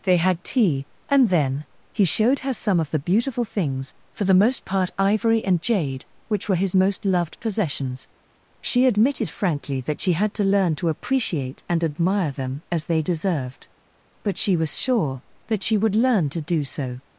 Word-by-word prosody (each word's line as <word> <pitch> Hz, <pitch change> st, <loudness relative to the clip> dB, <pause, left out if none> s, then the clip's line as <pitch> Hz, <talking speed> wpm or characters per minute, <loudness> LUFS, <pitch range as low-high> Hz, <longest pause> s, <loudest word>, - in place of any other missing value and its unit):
They 185 Hz, -2 st, +4 dB
had 180 Hz, 0 st, +1 dB
tea, 160 Hz, -, +1 dB, 0.2 s
and 275 Hz, -5 st, +5 dB
then 145 Hz, -4 st, 0 dB, 0.3 s
he 200 Hz, -, +3 dB
showed 230 Hz, -, +3 dB
her 270 Hz, 0 st, -2 dB
some 205 Hz, -6 st, +3 dB
of 160 Hz, -3 st, -2 dB
the 155 Hz, -, -1 dB
beautiful 230 Hz, -, 0 dB
things, 135 Hz, -11 st, -3 dB, 0.2 s
for -, -, -3 dB
the 190 Hz, -1 st, +3 dB
most 215 Hz, +8 st, +3 dB
part 190 Hz, -1 st, 0 dB
ivory 220 Hz, +3 st, +2 dB
and 180 Hz, -4 st, +2 dB
jade, 155 Hz, -, -1 dB, 0.2 s
which 210 Hz, -2 st, -2 dB
were 190 Hz, -, +3 dB
his 185 Hz, +1 st, 0 dB
most 190 Hz, +1 st, +2 dB
loved 180 Hz, -4 st, 0 dB
possessions. 145 Hz, -, -2 dB, 0.5 s
She 250 Hz, +1 st, +3 dB
admitted 250 Hz, +3 st, +2 dB
frankly 145 Hz, -7 st, -2 dB
that 150 Hz, +4 st, -4 dB
she 185 Hz, -, +2 dB
had 205 Hz, +5 st, 0 dB
to 210 Hz, -, +1 dB
learn 195 Hz, -4 st, +2 dB
to 170 Hz, +1 st, -1 dB
appreciate 160 Hz, -, -2 dB
and 170 Hz, -1 st, 0 dB
admire 170 Hz, +2 st, 0 dB
them 135 Hz, +2 st, -6 dB
as 160 Hz, -3 st, -1 dB
they 160 Hz, -2 st, +1 dB
deserved. 155 Hz, -6 st, -2 dB, 0.6 s
But 200 Hz, -, -2 dB
she 190 Hz, -3 st, +3 dB
was 160 Hz, -2 st, 0 dB
sure 155 Hz, -, 0 dB, 0.3 s
that 215 Hz, -4 st, -1 dB
she 220 Hz, -1 st, +3 dB
would 215 Hz, 0 st, +1 dB
learn 220 Hz, -, +3 dB
to 165 Hz, +3 st, -3 dB
do 155 Hz, 0 st, -1 dB
so. 130 Hz, -3 st, -3 dB
185 Hz, 185 wpm, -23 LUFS, 150-210 Hz, 0.6 s, and